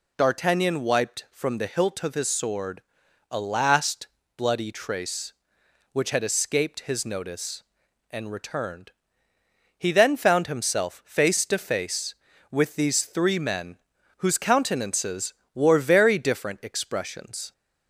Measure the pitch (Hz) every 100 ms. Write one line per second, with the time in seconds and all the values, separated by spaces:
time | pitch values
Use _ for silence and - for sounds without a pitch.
0 | _ - 135 127 180 180 180 160 117 120
1 | 120 - - - 135 117 104 - 190 -
2 | 160 147 131 - 120 101 95 92 _ _
3 | _ _ _ 110 101 107 139 143 - -
4 | - _ _ - 120 117 110 - - 98
5 | 90 - - _ _ _ _ _ _ 135
6 | 131 135 110 - - 143 156 - - 123
7 | 117 98 90 87 - - _ _ _ _
8 | _ 113 110 104 - 151 107 87 92 _
9 | _ _ _ _ _ _ _ _ 180 170
10 | 240 285 202 175 165 131 - 107 90 -
11 | _ - 151 185 - 196 - 107 90 -
12 | - - _ _ _ 135 151 - 147 -
13 | - 170 180 190 135 92 87 87 _ _
14 | _ _ 185 - - 254 262 156 107 -
15 | 101 92 - _ _ 127 151 160 135 180
16 | 220 196 135 120 104 98 110 - - 101
17 | 90 - - - - _ _ _